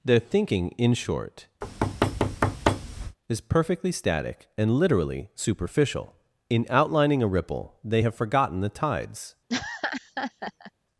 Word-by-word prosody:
Their 120 Hz, -4 st, +6 dB
thinking, 115 Hz, -, +1 dB
in 120 Hz, 0 st, +5 dB
short, -, -, -5 dB, 1.8 s
is 115 Hz, -3 st, -1 dB
perfectly 170 Hz, +7 st, +1 dB
static 85 Hz, -, -2 dB
and 110 Hz, +1 st, +3 dB
literally 85 Hz, -, +2 dB
superficial. 120 Hz, +10 st, -1 dB, 0.4 s
In 115 Hz, 0 st, +2 dB
outlining 145 Hz, 0 st, +5 dB
a 110 Hz, -, +3 dB
ripple 95 Hz, -3 st, -3 dB
they 110 Hz, +1 st, +2 dB
have 115 Hz, 0 st, +1 dB
forgotten 120 Hz, -4 st, +1 dB
the 105 Hz, -, -1 dB
tides. -, -, -4 dB
120 Hz, 105 wpm, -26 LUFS, 105-145 Hz, 1.8 s, Their